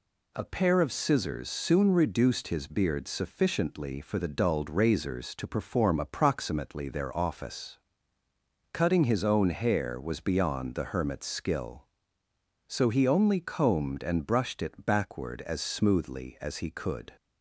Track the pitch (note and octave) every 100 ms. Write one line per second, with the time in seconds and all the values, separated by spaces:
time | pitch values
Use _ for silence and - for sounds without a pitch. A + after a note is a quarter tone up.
0 | _ _ _ - G#2+ - F#3 F3+ D3+ -
1 | - C#3+ F2 A#1+ B1+ - - E3+ G3+ F3+
2 | D3 F#2 B2+ A#2+ - E2 C#2 G#2 F2+ C#2+
3 | C#2 - F2+ - F#3 - D#2+ - C#2+ C2+
4 | - G2 E2 C#2+ F#2+ D#2 D2 D#2 A2+ G2
5 | C#2+ B1 - - - A2 - B2+ G#2+ D#2+
6 | C#2+ - D3 - - D#2 C#2 D2 C#2 D2
7 | C#2 E2 F2 - A#1+ - - - _ _
8 | _ _ _ _ _ _ _ - E3+ F#3
9 | B2 G#2 G#2 G#2+ F#2+ D#2 A#2 F#2 B1+ B1
10 | D2 D#2 - F#2 E2+ C2+ C2 B1+ C#2 F2+
11 | D2 C2+ - - - D2+ A#1+ B1+ _ _
12 | _ _ _ _ _ _ _ - B2 A#2
13 | C3 E3 G#3 G3 - - C#3 E2+ C#2 C2+
14 | D#2+ E2+ C#2+ A#2+ - - D#2+ - - G#2
15 | F#2+ - B1 B1 - E2 - - G#2 F#2+
16 | C#2+ C2 B1+ - D2 - D#2+ - F#2+ B1+
17 | - - _ _